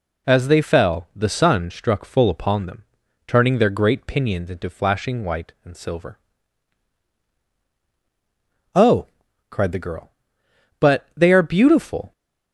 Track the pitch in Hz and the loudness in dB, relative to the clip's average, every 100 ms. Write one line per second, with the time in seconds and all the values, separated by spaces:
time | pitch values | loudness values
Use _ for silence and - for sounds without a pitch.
0 | _ _ - 131 131 156 - 147 95 82 | _ _ 0 0 4 0 2 2 2 -2
1 | - - 104 - 170 107 85 - - 101 | -10 -6 -6 0 0 0 -4 -6 -4 -4
2 | - - 113 85 - 104 87 - _ _ | -2 0 0 0 -4 -4 -6 -14 _ _
3 | _ _ - 123 123 127 107 101 104 - | _ _ 0 2 2 2 0 2 0 0
4 | - 143 127 90 87 90 92 _ 98 98 | -6 -6 -4 -6 -8 -10 -12 _ -4 -2
5 | - 123 95 82 82 _ 92 87 - 85 | -6 -8 -6 -8 -8 _ -20 -14 -10 -10
6 | - - _ _ _ _ _ _ _ _ | -12 -18 _ _ _ _ _ _ _ _
7 | _ _ _ _ _ _ _ _ _ _ | _ _ _ _ _ _ _ _ _ _
8 | _ _ _ _ _ _ _ 170 233 110 | _ _ _ _ _ _ _ 2 4 2
9 | - _ _ _ _ - 98 92 87 80 | -2 _ _ _ _ -4 -4 -4 -10 -12
10 | - _ _ _ _ _ _ _ 147 135 | -16 _ _ _ _ _ _ _ 2 2
11 | _ - 170 185 175 170 269 320 - - | _ 0 4 4 2 2 4 4 0 -12
12 | - _ _ _ _ | -12 _ _ _ _